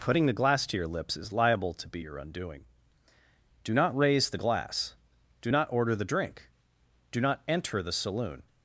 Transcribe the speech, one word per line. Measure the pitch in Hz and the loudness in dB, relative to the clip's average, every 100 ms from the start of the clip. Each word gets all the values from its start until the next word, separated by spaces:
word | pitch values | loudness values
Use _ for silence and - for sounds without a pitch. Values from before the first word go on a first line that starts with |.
Putting | - 165 | 2 4
the | 147 | 4
glass | 107 135 139 | 4 2 2
to | - 104 | 0 -4
your | 82 | -2
lips | 82 78 | -4 -6
is | 76 101 | -8 -4
liable | 107 117 113 90 | 2 4 4 0
to | 80 80 | -6 -10
be | 87 | -10
your | 78 71 | -8 -10
undoing. | 73 80 90 71 - _ _ _ _ _ _ _ _ _ | -10 -8 -10 -10 -18 _ _ _ _ _ _ _ _ _
Do | - | 0
not | 117 165 131 | 2 2 4
raise | 143 139 - | 4 4 2
the | - | 0
glass. | 110 107 55 - - - _ _ _ _ | 0 0 -2 -6 -8 -10 _ _ _ _
Do | 117 | 0
not | 143 156 | 0 2
order | 120 117 107 | 0 2 0
the | |
drink. | 104 165 151 - - _ _ _ _ _ _ | 0 -2 -4 -10 -20 _ _ _ _ _ _
Do | 120 | 0
not | 135 135 - | 0 -2 -2
enter | 170 - 104 | -2 -2 -4
the | 87 | -2
saloon. | - 104 101 107 65 _ _ | -4 -4 -4 -4 -8 _ _